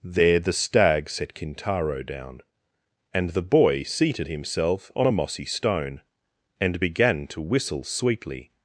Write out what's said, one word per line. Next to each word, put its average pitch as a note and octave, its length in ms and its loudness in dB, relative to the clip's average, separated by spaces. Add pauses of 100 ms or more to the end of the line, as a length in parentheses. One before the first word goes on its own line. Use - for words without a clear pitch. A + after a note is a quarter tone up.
There F2 360 4
the E2+ 140 0
stag D#2+ 560 4
set - 240 -8
Kintaro D#2 680 -4
down; C2 380 -12 (720)
and F2+ 180 0
the F2+ 100 2
boy F2 420 4
seated A2+ 440 -2
himself E2 680 -2
on B2+ 120 2
a C3 60 4
mossy D2+ 360 -2
stone, D2 560 -2 (600)
and F2+ 180 0
began E2+ 500 0
to - 140 -10
whistle D#2 420 -2
sweetly. D2 680 -4 (140)